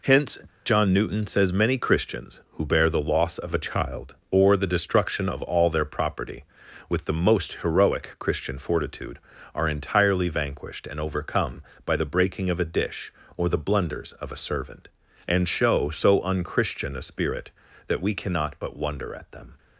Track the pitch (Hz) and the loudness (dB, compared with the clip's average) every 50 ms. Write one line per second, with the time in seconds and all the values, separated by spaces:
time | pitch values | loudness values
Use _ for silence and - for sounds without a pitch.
0 | - - 135 143 147 127 - - - - _ _ _ - 110 107 107 98 92 98 | 6 6 6 6 6 2 -4 -6 -6 -20 _ _ _ 2 4 4 6 6 4 4
1 | 110 - 90 107 104 95 - 101 98 92 90 98 107 120 135 131 - - 90 73 | 2 2 0 -4 -2 0 2 2 2 2 4 2 2 2 2 0 2 2 2 2
2 | - - - - - - - - - _ _ - 78 73 82 80 82 - 80 78 | 2 -4 -8 -10 -10 -12 -18 -20 -20 _ _ -6 -2 0 2 2 4 2 2 0
3 | 73 76 76 80 85 85 - - 85 76 78 85 - - - - 71 69 67 - | 0 2 2 2 2 0 -2 -6 -4 -4 -4 -4 -4 -2 -2 -4 -4 -4 -6 -8
4 | 67 - - _ _ _ - 95 95 98 101 95 98 87 90 85 - - - 107 | -10 -14 -20 _ _ _ 4 6 6 6 6 4 2 0 0 0 0 2 2 2
5 | 95 - - - 95 82 67 67 - - 85 87 85 85 78 78 76 - - - | 2 2 -2 -2 -2 -4 -4 -6 -6 -2 2 2 4 4 2 0 -2 -2 -4 -4
6 | 78 76 - - 55 - - 57 - _ _ - - - - - - _ 87 82 | -4 -4 -4 -6 -10 -8 -10 -14 -16 _ _ -20 -20 -20 -20 -20 -6 _ -4 -2
7 | - - 82 80 87 104 113 98 - - - - - 87 80 92 101 82 69 69 | -2 -2 -2 2 4 4 4 4 2 -4 -6 -4 -4 0 4 4 4 4 2 -2
8 | - - - _ - - 87 - - - 67 69 - - 87 82 73 67 - - | -6 -10 -16 _ -4 -2 -2 -2 -4 -6 -8 -8 -4 0 0 0 0 -2 -6 -10
9 | 58 58 - - _ - - - - - _ 76 80 80 76 73 - - - 104 | -10 -10 -12 -14 _ -20 -20 -20 -20 -10 _ -2 -2 0 -2 -2 -4 0 2 4
10 | 101 101 98 92 92 87 76 78 73 69 71 - - - - - - - 71 76 | 4 4 4 2 0 0 0 -2 -4 -4 -6 -10 -12 -12 -12 -12 -12 -10 -6 -6
11 | 76 76 73 73 71 - - 98 85 65 62 65 - - - - - - 80 76 | -6 -4 -4 -6 -6 -2 -2 -2 -2 -2 -6 -12 -18 -20 -20 -12 -4 -2 0 0
12 | 80 71 - 90 92 95 - - 95 92 87 85 87 82 - - - - - - | 0 0 2 2 2 2 0 -4 -2 -2 0 -2 -2 -2 0 -2 -2 -2 -6 -10
13 | - - _ - - - - - 87 87 90 80 76 95 104 101 90 78 - 58 | -12 -14 _ -20 -20 -18 -6 -2 0 0 0 -2 0 0 0 2 0 0 -4 -8
14 | - - - - - 65 57 - - - 76 69 64 - - - _ - _ _ | -10 -12 -10 -10 -10 -6 -2 -2 -2 0 -2 -4 -6 -8 -14 -20 _ -20 _ _
15 | _ _ _ _ - - 90 92 90 - - - 123 120 104 76 67 76 78 - | _ _ _ _ -4 0 0 2 2 2 2 2 2 2 2 2 0 2 2 4
16 | - 101 101 95 - 92 95 92 82 - - 123 117 - - - - 69 67 65 | 6 6 6 4 2 0 -2 -2 -2 0 0 0 0 0 -2 -4 -6 -6 -4 -6
17 | - - - - 85 71 64 60 - - _ _ _ _ - - _ - 82 69 | -6 -6 -4 -4 -2 -2 -2 -6 -10 -14 _ _ _ _ -20 -20 _ -4 -4 0
18 | 90 107 98 - - 101 87 82 76 76 73 _ - 67 57 67 76 76 73 69 | 0 -2 -2 -2 -4 -2 -2 -2 -2 -2 -4 _ -10 -10 -6 -4 -4 -4 -4 -4
19 | 65 55 53 - - _ - 55 58 64 65 _ _ _ _ | -8 -8 -10 -12 -14 _ -18 -18 -18 -18 -20 _ _ _ _